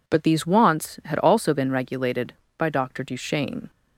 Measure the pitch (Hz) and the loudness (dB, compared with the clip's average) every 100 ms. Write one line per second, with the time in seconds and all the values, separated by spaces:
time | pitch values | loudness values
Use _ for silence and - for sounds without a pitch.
0 | _ 160 160 160 165 202 208 156 - - | _ 0 2 0 2 4 4 2 -4 -14
1 | - 151 156 220 - 143 135 131 127 131 | -6 2 4 4 2 -2 0 -2 -4 -4
2 | 127 123 120 _ _ _ 160 147 127 - | -2 -2 -6 _ _ _ -2 -2 -4 -6
3 | 135 127 - 156 - - - _ _ | -8 -8 -4 -4 -4 -8 -12 _ _